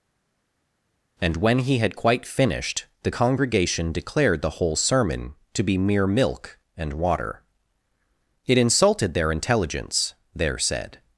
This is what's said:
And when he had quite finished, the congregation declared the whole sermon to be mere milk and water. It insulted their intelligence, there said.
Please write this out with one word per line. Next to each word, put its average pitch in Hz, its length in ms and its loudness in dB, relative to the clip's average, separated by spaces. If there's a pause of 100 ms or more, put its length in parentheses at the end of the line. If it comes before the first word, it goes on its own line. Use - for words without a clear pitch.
(1200)
And 85 160 -2
when 113 240 2
he 127 180 0
had 113 180 0
quite 120 320 0
finished, - 600 -2 (180)
the 92 80 0
congregation 113 800 0
declared 87 500 0
the 78 160 -4
whole 80 180 0
sermon 76 580 0 (200)
to 107 80 -2
be 95 160 0
mere 98 300 2
milk 101 500 -2 (180)
and 78 180 -6
water. 73 480 -2 (1040)
It 127 120 4
insulted 120 560 2
their 80 180 0
intelligence, 78 800 -2 (200)
there 69 240 -2
said. - 400 -6 (200)